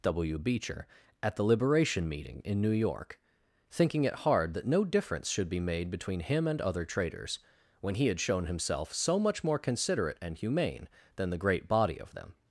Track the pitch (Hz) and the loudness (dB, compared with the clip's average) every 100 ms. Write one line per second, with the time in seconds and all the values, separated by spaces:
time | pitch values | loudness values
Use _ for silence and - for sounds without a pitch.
0 | 95 82 80 78 98 120 - 92 - - | 0 0 0 0 0 -2 -4 -10 -12 -20
1 | - _ 110 - 104 113 131 151 156 98 | -20 _ -4 0 4 6 6 4 4 2
2 | 82 73 69 60 - 101 107 110 110 64 | -2 -4 -8 -10 -2 0 2 4 2 0
3 | - - _ _ _ _ _ - 170 151 | -10 -16 _ _ _ _ _ 2 2 4
4 | 135 - 156 110 85 82 120 175 202 202 | 0 0 2 4 2 -2 0 2 2 0
5 | - 76 - - 87 90 87 85 87 90 | 0 -6 -2 -2 -2 0 0 -2 -2 -6
6 | - 90 82 151 160 151 95 87 82 - | -4 -6 -2 0 0 0 -2 -2 -4 -2
7 | 85 - - - _ _ _ _ 98 98 | -2 -4 -8 -10 _ _ _ _ -4 0
8 | 135 87 - 92 82 85 - 73 80 - | 0 2 0 0 0 -2 -2 -2 -4 -2
9 | - 185 214 202 160 151 - 120 - 165 | 2 2 2 0 -2 0 0 0 0 0
10 | 80 - 87 82 107 156 131 62 - - | 0 -2 -8 -4 -2 0 0 -4 -14 -18
11 | - - 92 87 98 92 - 110 104 - | -18 -4 -2 2 2 2 2 4 4 0
12 | - - - - _ | -10 -12 -14 -18 _